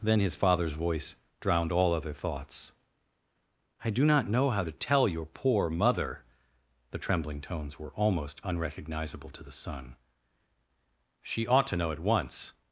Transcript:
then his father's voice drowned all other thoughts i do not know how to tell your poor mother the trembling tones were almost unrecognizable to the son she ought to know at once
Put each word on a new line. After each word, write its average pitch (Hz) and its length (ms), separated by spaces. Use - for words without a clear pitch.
then 110 180
his 98 160
father's 85 380
voice 80 420
drowned 85 320
all 87 200
other 78 200
thoughts 73 600
i 117 60
do 110 140
not 151 240
know 127 220
how 104 120
to 82 100
tell 139 360
your 82 180
poor 104 440
mother 85 540
the 101 80
trembling 76 420
tones 76 380
were 76 160
almost 92 500
unrecognizable 78 880
to - 120
the 71 100
son 65 440
she - 260
ought 131 220
to 95 80
know 87 140
at 76 80
once 85 540